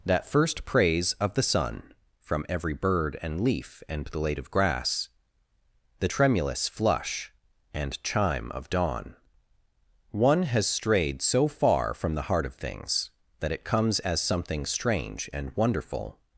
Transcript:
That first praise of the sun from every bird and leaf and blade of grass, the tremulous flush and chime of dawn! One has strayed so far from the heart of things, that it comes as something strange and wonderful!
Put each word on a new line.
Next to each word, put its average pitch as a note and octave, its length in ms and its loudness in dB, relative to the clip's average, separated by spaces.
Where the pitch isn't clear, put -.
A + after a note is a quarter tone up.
That F#2 220 2
first - 400 0
praise F2 480 4
of G2+ 220 -2
the C3 80 2
sun - 500 -2
from D2+ 300 -2
every E2 240 -2
bird E2 480 0
and D#2+ 200 -4
leaf G#2 460 -2
and D2+ 220 -4
blade D2+ 300 -2
of C2 100 -12
grass, E2 600 0
the F#2 100 0
tremulous F2+ 600 2
flush - 640 -2
and C#2+ 280 -4
chime C#2+ 520 0
of C2 160 -8
dawn! D#2 480 -2
One C#3 300 4
has A#2+ 260 2
strayed E2 520 2
so C#3+ 280 2
far D2 440 2
from - 220 -2
the D2 140 -4
heart E2+ 160 2
of C2+ 100 -8
things, - 560 -6
that D#2 100 -2
it - 140 -6
comes A2 360 2
as F2 200 0
something E2 440 -2
strange C#2 680 -4
and C#2+ 240 -6
wonderful! C#2 600 -2